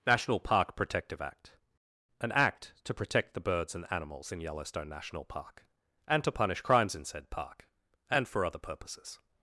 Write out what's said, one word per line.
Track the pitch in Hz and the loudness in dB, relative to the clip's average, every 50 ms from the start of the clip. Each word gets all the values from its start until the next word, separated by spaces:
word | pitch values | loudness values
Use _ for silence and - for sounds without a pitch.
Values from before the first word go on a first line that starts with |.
| _ | _
National | 127 123 120 - - 117 92 | 6 4 6 6 0 0 0
Park | _ - 117 98 87 - - | _ 4 4 4 4 2 0
Protective | - 101 - - 87 - - 82 80 | -2 -2 0 0 -2 -2 -4 -8 -6
Act | 78 69 - _ - - - _ _ _ _ _ _ _ _ _ _ _ _ _ | -6 -8 -8 _ -20 -20 -20 _ _ _ _ _ _ _ _ _ _ _ _ _
An | - 117 | -6 0
Act | - 139 143 107 - - - - - _ _ | 4 4 4 4 2 -2 -20 -20 -20 _ _
to | - 104 | -8 -4
protect | - 104 - - 120 - - - | -4 -4 2 2 2 2 2 -8
the | 101 | -4
birds | 87 98 90 87 82 - - | 0 0 0 0 0 -2 -6
and | 87 85 - | -10 -6 -4
animals | 95 87 78 73 73 67 - - | -4 -4 -4 -6 -10 -12 -10 -8
in | 95 85 | -8 -6
Yellowstone | 80 78 76 78 76 - - 85 76 76 | -6 -6 -6 -6 -8 -6 -6 -8 -6 -6
National | 76 73 - - - 80 - | -10 -10 -10 -8 -8 -10 -10
Park, | _ - 76 - - - - _ _ _ _ _ _ _ _ _ | _ -10 -10 -10 -10 -20 -20 _ _ _ _ _ _ _ _ _
and | - 151 156 | 0 0 2
to | - 151 | 2 0
punish | - - 107 95 87 - | 2 2 2 2 2 -2
crimes | - - 131 120 110 98 - | 2 4 6 6 6 4 -2
in | 80 73 | -8 -8
said | - - 76 71 _ | -10 -10 -10 -10 _
Park, | - - 73 - - - - _ _ _ _ _ _ _ _ _ | -6 -6 -6 -8 -10 -20 -20 _ _ _ _ _ _ _ _ _
and | - 143 127 - | 0 0 0 0
for | - 107 90 | 0 0 0
other | 82 - - | 0 -2 -6
purposes. | - - 80 - - - - - - - - - _ _ _ _ | -10 -10 -10 -10 -10 -14 -14 -14 -14 -16 -16 -16 _ _ _ _